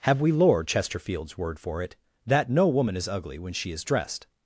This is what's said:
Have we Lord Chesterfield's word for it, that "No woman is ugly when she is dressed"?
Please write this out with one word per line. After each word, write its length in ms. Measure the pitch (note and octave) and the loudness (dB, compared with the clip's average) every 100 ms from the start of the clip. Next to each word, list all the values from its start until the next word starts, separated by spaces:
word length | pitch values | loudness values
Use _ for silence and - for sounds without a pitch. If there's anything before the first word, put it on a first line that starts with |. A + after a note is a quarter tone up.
Have 180 | - C#3 | 2 2
we 120 | D3+ | 2
Lord 360 | D#3 F3 F#2 D#2+ | 6 6 6 2
Chesterfield's 680 | G#2+ - - - F2 D#2 - | -2 -2 -6 -6 -6 -6 -6
word 220 | E2 D#2+ | -6 -4
for 220 | F2 E2 | -6 -6
it, 140 | F2+ - _ _ | -6 -10 _ _
that 240 | - C#3 C3 | 0 0 2
"No 180 | C#3 F#3+ | 2 4
woman 280 | C3+ A#2+ | 4 0
is 120 | F#2 F2 | -2 -4
ugly 300 | G2 D2+ C#2+ | -6 -6 -10
when 160 | F2+ | -8
she 180 | F2 F#2 | -8 -8
is 120 | E2 | -8
dressed"? 440 | - C3 C#2+ - - _ | -2 -2 -2 -10 -14 _